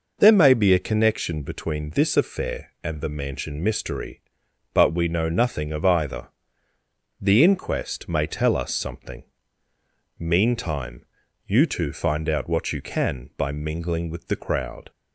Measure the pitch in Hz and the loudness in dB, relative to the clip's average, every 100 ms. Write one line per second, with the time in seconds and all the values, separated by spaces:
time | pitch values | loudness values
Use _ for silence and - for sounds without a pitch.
0 | _ _ 202 214 147 123 101 92 - 107 | _ _ 6 8 6 6 6 4 4 2
1 | 110 - - 78 69 - - 76 76 101 | 2 0 -4 -4 -4 -6 -4 -4 -2 0
2 | 156 - - - 64 60 - _ 85 76 | 2 0 -2 -6 -6 -6 -12 _ -8 -6
3 | 78 73 69 65 - 73 95 107 - 69 | -6 -4 -6 -6 -8 -2 -2 -2 -6 -6
4 | 58 - _ _ _ _ _ 87 80 82 | -6 -12 _ _ _ _ _ 4 4 4
5 | 85 85 82 87 123 - 76 78 92 87 | 0 0 0 2 0 -2 -4 0 2 2
6 | 71 62 - _ _ _ _ _ _ _ | 0 -6 -12 _ _ _ _ _ _ _
7 | _ _ 98 104 170 196 - 69 - - | _ _ 2 6 6 4 -2 -4 -4 -10
8 | - 80 76 - 123 80 62 - - 64 | -2 -2 -2 0 0 0 -4 -6 -6 -8
9 | - 58 - _ _ _ _ _ _ _ | -12 -14 -14 _ _ _ _ _ _ _
10 | _ _ 82 87 113 120 85 73 60 60 | _ _ 0 2 2 0 -2 -4 -6 -12
11 | _ _ _ _ - 104 151 - 76 71 | _ _ _ _ 0 2 2 0 -4 -2
12 | 80 76 78 76 69 80 - 73 - - | -2 -2 -2 -2 -2 -2 -2 -8 -6 -4
13 | 120 67 - - 69 73 76 80 82 82 | -4 -4 -12 -4 -4 -2 -4 -4 -4 -2
14 | 82 80 - - - 76 62 55 - _ | -4 -8 -6 -6 -2 -4 -4 -12 -18 _
15 | _ | _